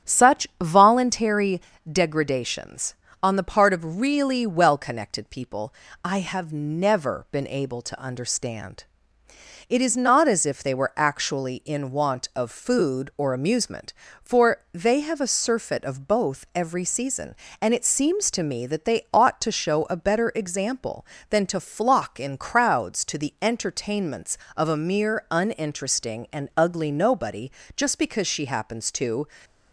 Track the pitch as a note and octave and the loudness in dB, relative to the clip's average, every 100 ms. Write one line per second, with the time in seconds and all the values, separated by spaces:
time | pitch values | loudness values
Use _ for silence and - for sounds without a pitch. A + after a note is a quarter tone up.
0 | - - B3 - - _ E3+ F#3 G#3 B3 | -2 6 6 6 -4 _ 4 8 8 8
1 | B3 - A3 G#3 G3+ F3+ - _ D#3+ D3+ | 2 0 0 2 0 -2 -8 _ -4 0
2 | E3 D#3 C#3+ C3 A#2 - - - - _ | 2 0 0 -2 -4 -8 -10 -10 -10 _
3 | _ - F#3+ G3 F3+ - G3+ F3+ D#3+ F3 | _ -2 0 2 0 4 6 4 -4 -2
4 | C4+ D4 C4+ B3+ A3+ E3 E3 D3 - A#2 | 0 2 0 0 0 4 6 4 -2 -8
5 | G2+ - - C3 B2 G2+ G#2+ - - - | -8 -10 -12 -12 -10 -8 -8 -12 -20 -12
6 | F3+ G3 E3+ F#3 E3 D#3 D3 D#3+ G3 G#3 | -4 -4 -4 -6 -6 -6 -4 0 2 2
7 | C#3 G2 - C#3+ C#3 C3+ C3+ A#2+ - - | 0 -6 -6 -6 -4 -4 -4 -6 -10 -10
8 | C3 B2 A#2+ - B2+ A2 F#2+ - - _ | -10 -8 -6 -4 -6 -8 -12 -16 -20 _
9 | _ _ _ - - - - A#3+ C4 A3+ | _ _ _ -20 -20 -20 -2 0 2 2
10 | B3 C4+ D#4+ F#3+ D3+ C3+ C#3 C3 C3+ - | 4 6 6 4 0 -2 -2 0 -2 2
11 | D3+ - - C#3+ C3 B2+ - D3 C3+ C#3 | 0 0 -4 -4 -4 -8 -6 -6 -4 0
12 | D3 B2+ - - A#2+ - - B3 D#3+ C3 | 0 -2 -6 -6 -6 -6 0 2 2 0
13 | C#3+ - C#3+ B2+ D#3 B3 - - - _ | -6 -4 -2 0 0 0 -2 -8 -14 _
14 | - - - A#3+ A#3 - _ F3 G#3+ C4+ | -20 -20 0 4 4 2 _ -2 2 2
15 | D4+ D#4 C4 - - A#3 - C3 - C3+ | 0 -2 -2 0 0 -2 -2 -4 -4 -8
16 | C3+ A3 E3 - - F3 E3 F3 F3+ - | 0 0 0 -4 -6 -4 -4 -4 -4 -4
17 | C4 - D#2 - - - G#3+ A#3+ - - | -4 -6 -10 -14 -20 -2 0 2 0 2
18 | C#4+ G4+ G4+ - D3+ A#2+ B2 D#3 - A3+ | 2 2 -2 -2 -2 -4 -4 -4 0 -2
19 | _ G#3 A#3 - A#3 - - D3+ - F3+ | _ 4 4 2 -4 -2 0 0 0 -2
20 | G3 G#3+ A#3 A3+ F#3 F#3 G3+ C4 - - | 0 0 0 -2 -4 -4 -4 -4 -8 -10
21 | - - - G#3+ F#3+ F#3+ - - A3+ B3+ | -14 -20 -2 0 0 -4 -6 -2 2 2
22 | C3+ - C#3 C3+ - A#3 A#3+ C3+ F#2 - | 2 -8 -8 -8 0 2 4 2 0 -6
23 | - D3+ - _ G#3 A#3 - - - G#3 | -6 -4 -6 _ -2 -2 -6 -6 -4 -2
24 | F3 A2+ - - - - D#3 D3+ E3 G3+ | -2 -6 -8 -10 -8 -2 0 0 0 0
25 | G#3+ A3 _ E3 G3+ - D#3 - C3+ - | 0 -2 _ 0 0 -2 -6 -6 -4 -4
26 | A#2 A2 A#2+ D3+ C#3 - E3+ E3+ D3+ C#3+ | -4 -8 -10 -10 -4 2 2 2 -2 2
27 | G#3+ A3 A2 G2+ C3 - - - C#4 - | 2 2 -4 -8 -12 -16 -14 -4 -4 -2
28 | D#4 A3+ F3+ - C3+ B2 - A2+ - - | -2 -2 -4 -4 -4 -4 -4 -8 -6 -4
29 | B2 A2+ D3+ - - _ _ | -2 -2 -4 -12 -20 _ _